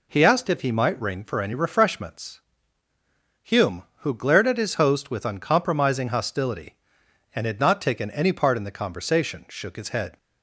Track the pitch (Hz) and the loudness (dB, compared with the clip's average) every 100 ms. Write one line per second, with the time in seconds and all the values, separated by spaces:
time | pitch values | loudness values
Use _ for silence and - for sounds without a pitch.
0 | _ 147 151 - - 175 131 113 131 202 | _ 4 6 6 0 -2 0 2 0 0
1 | 107 92 107 113 101 123 165 - 220 - | -4 -6 -6 -4 -4 -4 -2 2 2 0
2 | 85 - - - _ _ _ _ _ _ | -12 -14 -18 -18 _ _ _ _ _ _
3 | _ _ _ _ - 240 151 87 - _ | _ _ _ _ 0 2 2 0 -14 _
4 | 151 113 127 170 226 233 208 - 147 139 | -4 -2 4 4 4 0 -4 2 2 2
5 | - 113 117 98 - 165 175 151 139 131 | -2 -6 -6 -8 0 0 2 0 0 0
6 | 123 117 - - 131 92 76 _ _ _ | -2 -2 -2 -4 -4 -4 -12 _ _ _
7 | _ _ _ - 113 101 143 196 - 117 | _ _ _ -4 -4 0 2 2 -2 -2
8 | 104 139 180 - 139 120 101 - 101 87 | -6 -2 -2 2 0 0 -6 -6 -8 -6
9 | - 165 151 78 - - - - 107 117 | 0 0 0 -10 -16 -12 -12 -10 -6 -6
10 | 95 _ _ _ | -6 _ _ _